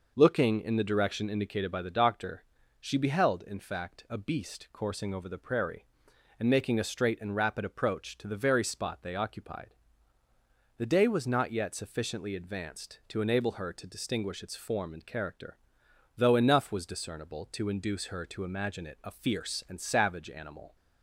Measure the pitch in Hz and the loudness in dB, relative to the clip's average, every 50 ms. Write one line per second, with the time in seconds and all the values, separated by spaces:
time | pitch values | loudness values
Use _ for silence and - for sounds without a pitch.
0 | _ _ _ 127 143 165 - - 135 113 110 107 - - 113 110 107 101 107 104 | _ _ _ 8 8 8 10 6 4 4 4 2 0 2 2 2 2 2 4 2
1 | 101 98 - - 107 104 107 104 104 - - 104 95 92 98 92 87 90 87 113 | 2 2 0 -2 -4 -2 0 -2 -2 0 -2 -2 -2 -2 -2 -4 -4 -2 2 4
2 | 117 120 104 _ - 92 85 - _ _ _ _ _ _ _ _ - - 139 139 | 4 4 4 _ -10 -10 -10 -12 _ _ _ _ _ _ _ _ -6 -2 0 0
3 | 139 139 139 185 185 139 95 87 - - 101 95 - - 101 90 87 90 _ - | 2 2 4 4 4 4 4 0 -6 -10 -10 -10 -6 -6 -6 -6 -6 -8 _ -20
4 | - _ 120 107 101 - - 139 92 - - - - _ - - 110 101 98 - | -10 _ -8 -6 -4 -4 -4 -4 -4 -8 -14 -16 -18 _ -10 -6 -4 -4 -4 -4
5 | 107 101 95 95 87 95 90 90 _ - 127 120 98 82 - - _ _ _ _ | -4 -4 -4 -6 -6 -8 -12 -12 _ -2 0 0 0 0 -4 -10 _ _ _ _
6 | _ _ _ _ _ _ _ _ 117 120 131 135 131 - 120 110 107 - - - | _ _ _ _ _ _ _ _ 4 4 4 4 4 2 0 0 0 -2 0 0
7 | 127 117 110 - 107 104 101 104 107 107 - - 104 95 _ - - 113 95 78 | 2 2 2 0 -4 -4 -2 0 0 0 0 -2 -6 -6 _ -2 0 0 0 -2
8 | - - - - - 104 107 101 113 135 131 123 110 - - _ 107 87 82 - | -8 -14 -14 -12 -8 -8 -6 0 2 4 4 4 2 0 -4 _ -6 -6 -6 -8
9 | - 87 90 98 110 107 - 104 - - - - - - _ _ _ _ _ _ | -8 -6 -2 -2 -4 -4 -6 -14 -14 -12 -14 -14 -14 -18 _ _ _ _ _ _
10 | _ _ _ _ _ _ _ _ _ _ _ _ _ _ _ - 117 117 151 185 | _ _ _ _ _ _ _ _ _ _ _ _ _ _ _ -6 -2 2 4 6
11 | 214 240 220 165 120 123 123 123 123 80 110 113 107 87 - - 104 - - 120 | 6 4 4 0 0 0 0 0 0 0 0 -2 -2 -2 -4 -10 -10 -6 -4 -4
12 | 117 - - 104 85 104 98 92 87 90 101 95 85 76 67 - - - - - | -4 -2 -4 -6 -6 -6 -6 -6 -6 -8 -8 -8 -8 -8 -10 -14 -14 -16 -16 -20
13 | _ _ - 110 107 107 117 127 120 117 - - 95 87 82 - - 95 - - | _ _ -2 -2 2 4 4 4 4 2 -2 -2 -8 -8 -8 -10 -16 -14 -12 -12
14 | - - 127 113 101 95 90 - - - - - - - 113 104 90 85 78 80 | -6 -4 -2 -2 -2 -4 -6 -8 -10 -12 -12 -14 -4 -4 -2 -2 -2 -6 -8 -14
15 | - - - 120 101 87 - _ - - - _ _ _ _ _ _ _ _ _ | -14 -8 -6 -6 -6 -6 -8 _ -16 -16 -16 _ _ _ _ _ _ _ _ _
16 | _ _ _ - 120 120 120 120 117 131 143 143 - - 107 95 85 - - - | _ _ _ 4 6 6 6 8 8 8 6 6 4 0 -6 -6 -6 -6 -10 -10
17 | - - 82 78 80 85 78 76 85 - - - 110 104 101 98 98 107 101 95 | -8 -10 -10 -10 -10 -10 -10 -10 -10 -10 -6 -4 -2 -2 -2 -2 -2 -2 -2 -2
18 | - - 101 90 82 - - - 95 87 92 98 101 101 - - 85 78 69 _ | -6 -8 -6 -8 -8 -8 -8 -8 -6 -4 -4 -4 -4 -4 -4 -6 -10 -12 -14 _
19 | - 98 - - - 135 104 87 - - - - - - 92 87 - - - 120 | -14 -14 -14 -2 0 0 0 0 -2 -6 -8 -8 -8 -10 -12 -10 -6 2 4 4
20 | 107 98 87 85 76 - 65 76 78 73 73 73 69 - _ _ _ _ _ _ | 4 4 0 -6 -10 -10 -12 -12 -12 -14 -14 -16 -18 -20 _ _ _ _ _ _